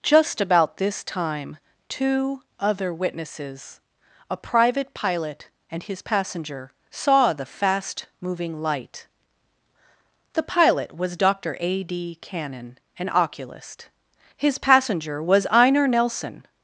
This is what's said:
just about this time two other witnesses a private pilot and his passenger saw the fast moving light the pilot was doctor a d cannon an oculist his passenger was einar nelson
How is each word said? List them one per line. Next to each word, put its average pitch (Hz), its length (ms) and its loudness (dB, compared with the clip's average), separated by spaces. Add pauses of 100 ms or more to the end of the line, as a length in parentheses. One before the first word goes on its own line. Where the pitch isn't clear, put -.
just - 380 4
about 175 360 4
this 196 260 -4
time 151 560 -6 (300)
two 269 540 -2 (140)
other 196 360 -2
witnesses 151 880 -8 (480)
a 196 80 -4
private 247 560 0
pilot 165 560 -4 (200)
and 170 140 -6
his 190 180 -8
passenger 156 720 -4 (180)
saw 269 440 4
the 139 120 -4
fast - 600 -2 (160)
moving 170 400 -4
light 147 460 -4 (1200)
the 311 120 -2
pilot 220 520 2
was 175 220 -4
doctor 190 420 0
a 185 240 -2
d 175 380 -6
cannon 131 560 -10 (200)
an 180 120 -4
oculist - 800 -2 (480)
his 285 200 0
passenger 165 640 0
was 190 280 4
einar 269 360 6
nelson 233 600 -2 (180)